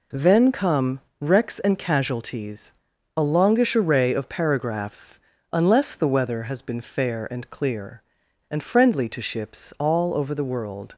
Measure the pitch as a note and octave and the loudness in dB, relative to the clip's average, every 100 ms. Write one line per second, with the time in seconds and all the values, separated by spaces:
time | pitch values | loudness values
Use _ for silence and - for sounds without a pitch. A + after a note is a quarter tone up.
0 | _ C3+ D#3+ G#3+ B3+ - F#3+ D3 C3 C3+ | _ 0 4 6 6 2 0 2 0 -4
1 | _ _ D3 F#3+ A#3+ - G3+ G3 - C#3+ | _ _ 2 2 2 -2 0 0 0 0
2 | C3 A#2+ - A#2+ G#2 G#2 - _ _ _ | 0 -4 -6 -8 -8 -12 -18 _ _ _
3 | _ - D3 E3 G3 A3+ A#3+ A#3 F3 C#3 | _ -2 0 4 4 4 2 2 2 2
4 | B2+ A2 C3+ - D#3+ C#3 A#2+ G#2+ G#2 - | 2 0 -4 -4 0 0 -2 -4 -6 -10
5 | - - _ _ _ E3 E3+ A#3+ D4 - | -20 -20 _ _ _ 0 4 4 2 -2
6 | D3 C3+ B2 A#2 A2+ C3 - A#2 - - | 0 0 -2 -6 -6 -8 -6 -8 -6 -4
7 | B2+ A2+ A2 B2 - - C#3 A2 G2+ A2+ | -2 -4 -6 -8 -10 -4 -4 -4 -8 -16
8 | _ _ _ _ _ D3+ - A#3+ B3+ D#3+ | _ _ _ _ _ -8 0 4 4 4
9 | A#2 - - A2+ G#2+ - - - D3 E3+ | -2 -4 -6 -6 -8 -12 -16 -4 0 0
10 | F3 - C#3 D3 C3+ B2+ G#2+ G2+ G#2 | 0 -2 -4 -4 -4 -4 -6 -8 -12